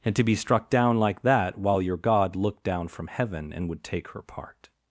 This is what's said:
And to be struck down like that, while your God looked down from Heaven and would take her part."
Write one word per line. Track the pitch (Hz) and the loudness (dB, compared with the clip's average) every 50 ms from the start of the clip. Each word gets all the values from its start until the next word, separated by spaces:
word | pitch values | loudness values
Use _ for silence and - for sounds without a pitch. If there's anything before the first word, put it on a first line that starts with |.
| _ | _
And | 113 104 | 0 2
to | - 120 | 2 2
be | 113 107 | 2 2
struck | 98 - - 123 110 - _ | 0 2 2 2 2 2 _
down | - 123 120 120 117 | 2 4 4 4 4
like | 113 107 104 92 - | 4 2 2 0 0
that, | - 123 135 117 92 90 - - | 2 2 2 4 2 -2 -4 -2
while | 98 101 98 98 | 0 2 2 2
your | 95 92 90 | 2 0 -2
God | 80 - 113 110 104 98 92 95 | 0 2 2 4 4 2 2 0
looked | 92 98 104 101 _ _ | -2 -2 -2 -2 _ _
down | 95 90 87 85 | -4 -4 -4 -4
from | 82 - - 90 | -8 -10 -12 -12
Heaven | 92 - - 123 110 90 78 76 76 80 | -8 -4 -4 -4 -4 -4 -8 -8 -8 -6
and | 82 90 85 | -6 -6 -6
would | 80 76 - | -6 -8 -8
take | - - 87 - - | -6 -6 -6 -6 -8
her | - - - | -16 -16 -16
part." | - - - - - - _ - _ _ _ _ _ | -14 -14 -14 -14 -14 -18 _ -20 _ _ _ _ _